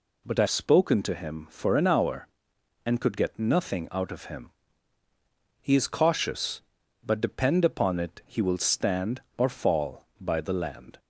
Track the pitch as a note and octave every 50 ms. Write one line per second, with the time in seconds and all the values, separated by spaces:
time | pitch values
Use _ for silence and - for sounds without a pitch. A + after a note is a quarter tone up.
0 | _ _ _ _ _ A#2 A2 A2+ G#2+ G2 - - - - C#3+ F3 F#3 - C3+ G#2
1 | F2+ - F2+ - F2 D#2 D#2 D#2 D#2 - - - - G2+ G2+ C#3 F3 F#3+ E3+ A#2+
2 | F2+ D2 C2 B1+ - _ _ _ _ _ _ _ _ _ _ _ _ A#2+ A#2+ A#2+
3 | - A#2+ G2+ - F#2+ - _ - A2 A2 C#3 F3 - - - F2+ E2 - - F#2+
4 | F#2 - E2+ D2+ - - D#2+ - D#2+ D#2+ _ _ _ _ _ _ _ _ _ _
5 | _ _ _ _ _ _ _ _ _ _ _ _ _ - C#3 C3+ - - - -
6 | D#3 E3 D#3+ - - - B1+ - - - - - _ _ _ _ _ _ _ _
7 | _ A2+ A2 A2 A2+ G#2 _ - C3 C3 D#3+ F#3 E3+ E3 - - A2 F#2+ F2+ F2
8 | E2+ F2 _ - - _ - A#2+ G2+ F#2 F2+ F2+ - - - - - G#2 F#2 F#2
9 | F#2 G#2 B2+ - _ _ _ - A#2+ C3+ - - - G2+ E2+ D#2 D2 C#2 - -
10 | _ _ _ _ F#2 F2 E2 D#2+ D#2 F#2+ F#2 F2+ E2+ D2+ C2+ C2+ B1 B1 - -
11 | _